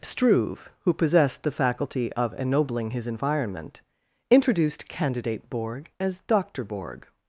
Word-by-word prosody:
Struve, 250 -3 +2
who 175 - +3
possessed 155 -4 +3
the 150 - 0
faculty 125 -1 -1
of 120 -2 -1
ennobling 130 -4 0
his 120 0 -5
environment, 115 - -3 0.5
introduced 235 - +5
Candidate 125 -8 -3
Borg 120 +6 -6
as 190 -1 -2
Doctor 195 - 0
Borg. 100 -3 -9
135 Hz, 125 wpm, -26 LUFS, 120-165 Hz, 0.5 s, introduced